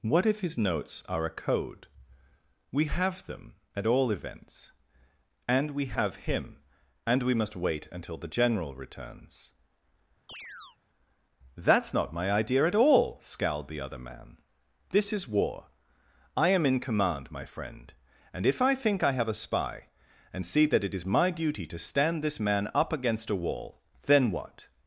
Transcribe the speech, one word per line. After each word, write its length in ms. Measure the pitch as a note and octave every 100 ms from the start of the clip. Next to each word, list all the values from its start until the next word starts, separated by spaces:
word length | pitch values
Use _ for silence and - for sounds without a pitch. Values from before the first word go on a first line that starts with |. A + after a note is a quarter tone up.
What 240 | G#2+ D#3+
if 160 | A3 G#3+
his 160 | E3+ B2+
notes 460 | G2 D#2+ - - -
are 180 | E2+
a 40 | D#2+
code? 560 | - - A#2 C2+ - - - - - _ _ _ _ _
We 140 | C3+
have 420 | D3+ D#3+ F#3 F3 -
them, 260 | G1+ G1+ - _
at 100 | -
all 240 | G#2 B2+ B2+
events; 640 | F#2+ C#2 - - - - _ _ _ _ _ _ _ -
and 240 | B2+ D3+
we 140 | C#3+
have 420 | C3+ A#2+ G#2 - -
him; 300 | A#2 B1 A1 _ _ _ _
and 160 | - B2+
we 140 | B2
must 200 | A#2 G#2+
wait 320 | F2+ F2 D#2 -
until 260 | F2+ E2+ D#2+
the 100 | D#2
General 460 | A#2 A#2+ G#2+ D2+
returns." 800 | C2 C2 - A#1 G#1 B1+ - - _ _ _ _ _ _ _ - - - - - _ _ _ _ _ _ _ - -
"That's 380 | F#2+ G#3+ -
not 180 | A2+ D2
my 160 | E2+ F#2
idea 380 | G#2 A2+ C3 D#3+
at 80 |
all!" 460 | G3+ C#4+ C#4 C#2 A#1
scowled 460 | - - F#2 D2+ C#2+
the 100 | D2+
other 220 | C2+ C2
man. 380 | A#1+ A#1 A1 A#1+ _ _ _ _ _
"This 240 | G3 G#3
is 160 | G#3 D3
war. 400 | G#2 D#2+ G1+ - _ _ _ _ _ _ -
I 120 | E3
am 180 | F#3+ D3
in 140 | C3
command, 500 | C3 G#2+ F#2+ C#2+ B1+
my 140 | C#2+
friend, 480 | C#2 - B1+ A#1 A#1 - _ _ _
and 120 | F2
if 160 | G#2+ -
I 140 | B3+
think 260 | C4 A3 G3
I 120 | D3
have 160 | C3 A2
a 120 | G#2+
spy, 440 | - G2+ C2+ G#1+ - _ _ _ _
and 120 | F#2
see 220 | F2+ D3+ D3+
that 160 | A#2
it 100 | F#2+
is 140 | F#2 F2+
my 240 | A#2+ F3+
duty 360 | E3 D#3+ B2+ E2
to 120 | F2
stand 420 | - C#3 D3+ E3+
this 200 | D3 -
man 280 | G#2 G2+ G#2
up 180 | C#3+ D#3
against 380 | D3 B2 A2 -
a 60 |
wall, 480 | G2 E2+ B1+ A1 - _ _
then 300 | - C#3+ B2
what? 380 | E2 - - - _